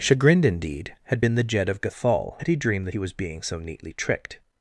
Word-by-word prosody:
Chagrined 145 +5 +6
indeed 80 - -2
had 125 -2 -1
been 115 0 +3
the 120 - +3
Jed 105 -5 0
of 100 0 -2
Gathol - - -1
had 155 - -9
he 170 - +4
dreamed 105 - -1
that 90 - -6
he 110 - -3
was 95 -2 -5
being 85 -4 -7
so 85 - -5
neatly 80 0 -12
tricked. - - -3
100 Hz, 235 wpm, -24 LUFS, 85-125 Hz, -, Chagrined